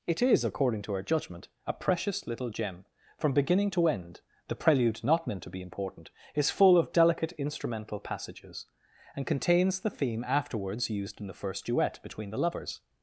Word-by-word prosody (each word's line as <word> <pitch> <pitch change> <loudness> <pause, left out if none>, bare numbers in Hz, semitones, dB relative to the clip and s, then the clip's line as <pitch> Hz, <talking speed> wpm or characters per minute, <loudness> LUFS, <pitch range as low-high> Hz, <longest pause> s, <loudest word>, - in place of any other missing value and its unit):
"It 170 +7 +1
is, 250 - +5
according 120 -6 0
to 105 - -4
our 95 -1 -2
judgment, 100 - -2 0.2
a - - -1
precious 185 +2 -1
little 120 +1 -4
gem, 100 -5 -5 0.3
from 150 - +2
beginning 180 +9 +3
to 175 -3 +3
end. 85 - -3 0.3
The - - -3
prelude, 120 -7 +3
not 165 +3 +3
meant 95 -4 -4
to - - -10
be 95 - -7
important, 95 +1 -7 0.3
is 145 -1 +3
full 190 -3 +8
of 165 - +1
delicate 165 0 +4
instrumental 120 -9 -4
passages, - - -8 0.5
and 140 - -4
contains 175 +4 +3
the 215 - -1
theme 120 - -2
afterwards 120 -5 -1
used 100 -1 -5
in 105 - -6
the 95 - -9
first 95 -2 -6
duet - - +1
between 105 -2 -8
the 110 - -6
lovers. 170 0 -2
135 Hz, 185 wpm, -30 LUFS, 105-170 Hz, 0.5 s, full